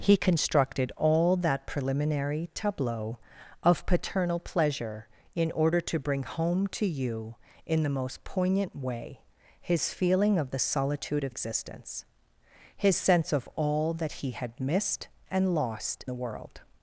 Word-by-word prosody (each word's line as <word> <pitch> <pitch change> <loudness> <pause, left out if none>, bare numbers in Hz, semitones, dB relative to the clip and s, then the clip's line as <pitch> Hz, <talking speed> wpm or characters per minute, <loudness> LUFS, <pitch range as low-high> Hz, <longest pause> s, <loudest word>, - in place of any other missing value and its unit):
He 200 0 +7
constructed 140 -7 +2
all 160 +3 +4
that 160 -7 0
preliminary 145 +3 -1
tableau 120 - -3 0.4
of 175 +1 +4
paternal 175 -1 0
pleasure 135 -11 -2 0.3
in 165 -1 +1
order 160 +2 +3
to 165 -1 -2
bring 140 -1 -2
home 170 +6 0
to 210 - -1
you 115 - -4 0.3
in 160 -1 +2
the 145 -2 -1
most 130 -1 -5
poignant 190 0 0
way 125 -4 -6 0.4
his 170 -2 +1
feeling 190 +2 +3
of 140 -5 -2
the 135 - -3
solitude 145 +1 0
of 125 -3 -8
existence, 115 -2 -4 0.7
his 195 -3 +7
sense 175 -5 +5
of 140 -4 0
all 155 +1 0
that 165 -2 -4
he 135 -3 -5
had 120 -3 -8
missed 160 +10 +1 0.2
and 190 -1 +2
lost 115 -8 -2
the 125 - -6
world. 125 -3 -8
150 Hz, 145 wpm, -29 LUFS, 130-175 Hz, 0.7 s, He